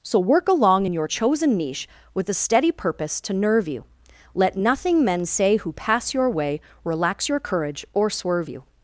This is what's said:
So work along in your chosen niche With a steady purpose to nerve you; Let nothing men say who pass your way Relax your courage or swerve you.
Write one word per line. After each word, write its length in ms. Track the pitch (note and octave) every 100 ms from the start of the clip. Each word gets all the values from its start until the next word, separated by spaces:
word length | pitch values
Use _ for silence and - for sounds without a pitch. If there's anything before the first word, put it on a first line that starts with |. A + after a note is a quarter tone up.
So 140 | - G3+
work 300 | F#3 D#4+ F#4
along 380 | F4+ G3+ F#3+
in 100 | F#3+
your 140 | E3+
chosen 520 | D#3 - A3+ D4 D#4 G3+
niche 320 | D3 C#3 - - _
With 140 | F#3+ F#3+
a 60 |
steady 360 | G3 - A#3 E4
purpose 500 | - F3+ - D3+ -
to 120 | -
nerve 360 | F#3+ G#3 A3+ E3
you; 160 | B2+ - _ - - -
Let 220 | F3 F#3 G3
nothing 480 | G#3 C4 F4+ E4+
men 200 | A#3 F3
say 320 | F3 - G3 G#3+
who 160 | E3
pass 420 | - - A3+ -
your 140 | C4 B3+
way 320 | E3+ D3 D3+ - -
Relax 440 | E3+ D#3+ E3+ G3+ -
your 100 | C#4+
courage 460 | - F3+ D3+ D3 -
or 160 | G#3 G#3
swerve 400 | - F3+ F3 E3
you. 160 | - - _